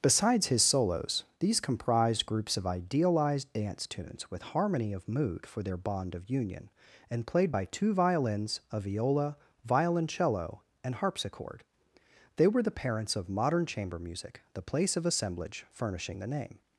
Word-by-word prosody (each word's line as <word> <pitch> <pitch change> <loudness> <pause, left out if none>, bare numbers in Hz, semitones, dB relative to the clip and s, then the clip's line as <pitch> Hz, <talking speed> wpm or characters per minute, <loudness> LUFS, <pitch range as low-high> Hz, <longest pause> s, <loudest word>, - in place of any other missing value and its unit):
Besides 205 - +6
his 120 -6 +6
solos - - +3
these 215 +6 +4
comprised 115 - +2
groups 110 0 -1
of 100 - -4
idealized 140 - +1
dance 105 -4 -4
tunes - - -10
with - - -9
harmony 175 - -1
of 95 -2 -10
mood 130 +5 -2
for 110 - -8
their 95 -3 -5
bond 95 -1 -5
of 90 +2 -12
union, 125 -8 -3 0.4
and 120 -1 -4
played 180 +2 +3
by 95 -2 -1
two 205 - 0
violins, 130 - +1
a 110 - -3
viola, 135 +9 0 0.3
violoncello 165 +3 +1 0.2
and 125 -1 -4
harpsichord. 175 - -4 0.7
They 155 - +8
were 245 +5 +4
the 220 - 0
parents 110 - -2
of 95 -5 -6
modern 145 - +1
Chamber 95 - -6
Music, 85 0 -10
the - - -8
place 175 +7 +1
of 175 -1 -2
assemblage 105 - -2
furnishing 90 +1 -6
the 100 - -8
name. 145 +3 -6
120 Hz, 155 wpm, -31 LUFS, 100-165 Hz, 0.7 s, They